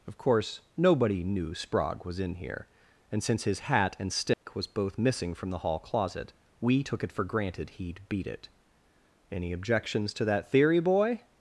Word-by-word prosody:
Of - - -13
course, 110 -1 +2
nobody 130 - +5
knew 90 -3 -3
Sprague - - -2
was 90 +1 -7
in 90 -2 -3
here, 95 - -9 0.4
and 105 -1 -2
since 115 -1 +1
his 100 -2 0
hat 95 -2 +2
and 95 -1 -4
stick - - -1
was - - -3
both 100 -1 -3
missing 110 -8 +1
from 95 +2 -7
the 90 -2 -5
hall 80 -1 -1
closet, - - -3 0.3
we 125 +4 +3
took 120 -5 -4
it - - -4
for 105 - -2
granted 95 -1 -3
he'd 90 -1 -10
beat 100 -4 -3
it.... - - -9 0.8
Any 90 -3 -5
objections 105 +2 0
to 115 - -1
that 105 -2 +1
theory, 150 +5 +7
boy?" 205 +6 +3
100 Hz, 185 wpm, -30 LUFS, 90-120 Hz, 0.8 s, theory